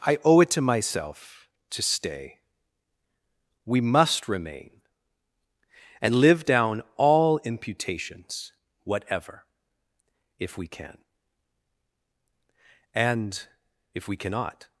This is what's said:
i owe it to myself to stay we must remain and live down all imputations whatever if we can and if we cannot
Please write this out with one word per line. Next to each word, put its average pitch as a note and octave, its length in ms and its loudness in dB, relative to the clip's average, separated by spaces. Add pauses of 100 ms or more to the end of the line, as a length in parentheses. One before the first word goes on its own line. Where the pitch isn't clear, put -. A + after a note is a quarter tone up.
i D3 220 0
owe E3 160 8
it E3+ 100 4
to D#3+ 100 0
myself G#2 840 -4 (220)
to - 140 -8
stay C#2 560 -6 (1300)
we B2 160 2
must C3+ 460 2
remain E2 540 -8 (1200)
and A#2 140 2
live D#3 280 6
down A2+ 380 2 (160)
all D#3 460 4
imputations - 1080 -10 (300)
whatever - 600 -6 (960)
if - 180 -8
we F2+ 100 -8
can - 300 -16 (2000)
and A2+ 520 -2 (460)
if - 140 -10
we G2 100 -6
cannot G2+ 500 -8 (140)